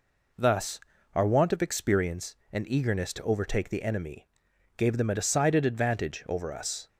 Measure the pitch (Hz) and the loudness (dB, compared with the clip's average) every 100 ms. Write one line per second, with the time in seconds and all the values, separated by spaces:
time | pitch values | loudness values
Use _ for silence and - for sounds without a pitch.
0 | _ _ _ - 120 101 - - - _ | _ _ _ 0 2 2 -2 -10 -18 _
1 | _ - 104 123 170 170 175 - - 98 | _ 0 4 4 4 0 -2 -2 2 2
2 | 90 87 - - _ 104 104 135 123 98 | 2 -4 -10 -16 _ -6 -2 0 0 0
3 | 90 - - 104 95 107 - 95 110 107 | -2 -4 -2 0 0 -2 0 -4 -2 -4
4 | 80 71 _ _ _ _ _ - 117 117 | -6 -12 _ _ _ _ _ -2 0 2
5 | 113 104 - 143 151 156 135 117 120 113 | 0 0 0 2 4 4 0 0 0 0
6 | 80 - - 90 85 69 - - - | -4 -6 -6 -4 -4 -8 -8 -8 -12